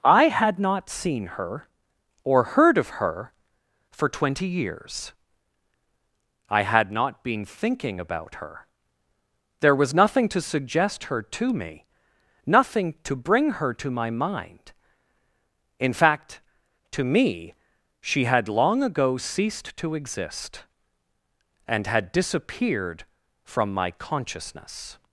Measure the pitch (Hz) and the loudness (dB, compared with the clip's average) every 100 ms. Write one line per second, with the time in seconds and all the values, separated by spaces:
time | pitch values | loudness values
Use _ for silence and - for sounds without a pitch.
0 | 135 196 311 - 220 190 196 196 - - | 8 8 6 4 0 2 -2 -2 -4 -6
1 | 185 127 92 - 87 127 - _ _ _ | -4 -4 -6 -8 -8 -8 -14 _ _ _
2 | _ _ - 131 120 - 330 214 - - | _ _ 4 4 6 6 6 6 0 -2
3 | 92 82 123 _ _ _ _ _ _ - | -4 -4 -12 _ _ _ _ _ _ -4
4 | 147 - 139 135 185 180 104 76 - - | -4 0 -2 -2 -4 -2 -4 -6 -12 -12
5 | - _ _ _ _ _ _ _ _ _ | -12 _ _ _ _ _ _ _ _ _
6 | _ _ _ _ _ 104 101 113 101 107 | _ _ _ _ _ 0 4 4 2 -2
7 | 131 - 127 110 101 - 220 254 131 92 | -4 -4 -6 -6 -8 -4 -4 -2 -6 -6
8 | 87 82 82 - 78 80 - _ _ _ | -6 -8 -8 -14 -14 -14 -20 _ _ _
9 | _ _ _ _ _ _ 147 139 139 160 | _ _ _ _ _ _ 4 6 4 4
10 | 214 277 220 190 - 151 131 160 202 - | 4 4 0 -2 -2 -4 0 0 0 -4
11 | - 120 107 - 247 202 85 80 _ _ | -6 -6 -6 -4 -2 -2 -6 -12 _ _
12 | _ _ _ _ - 214 254 226 175 - | _ _ _ _ 4 4 4 -2 -4 -6
13 | - 135 123 233 302 214 139 117 143 120 | -8 -6 2 2 2 0 -4 -4 -4 -4
14 | 113 113 160 175 87 - - - _ _ | -4 -2 -4 -4 -10 -18 -20 -20 _ _
15 | _ _ _ _ _ _ _ _ 127 117 | _ _ _ _ _ _ _ _ -4 4
16 | 160 151 - - _ _ _ _ _ - | 2 2 -8 -20 _ _ _ _ _ -4
17 | 127 180 254 87 85 - _ _ _ _ | 0 2 2 -2 -12 -20 _ _ _ _
18 | - 143 120 123 107 107 147 247 269 156 | -4 -2 2 2 2 2 2 2 -2 0
19 | 135 127 - - 214 - - - 165 156 | 0 0 -4 -2 -2 -4 -14 -8 -6 -6
20 | 135 - 80 - - - - _ _ _ | -8 -8 -8 -10 -14 -18 -20 _ _ _
21 | _ _ _ _ _ _ - 113 101 113 | _ _ _ _ _ _ -4 -4 0 -2
22 | 90 175 180 160 - - 247 117 90 82 | 0 -2 -2 -4 -6 -4 -2 -2 -4 -8
23 | - _ _ _ - - 104 95 90 - | -18 _ _ _ -6 -2 -2 -2 -4 -6
24 | - 147 123 - - - - - - - | -6 -6 -6 -12 -14 -16 -18 -18 -18 -20
25 | _ | _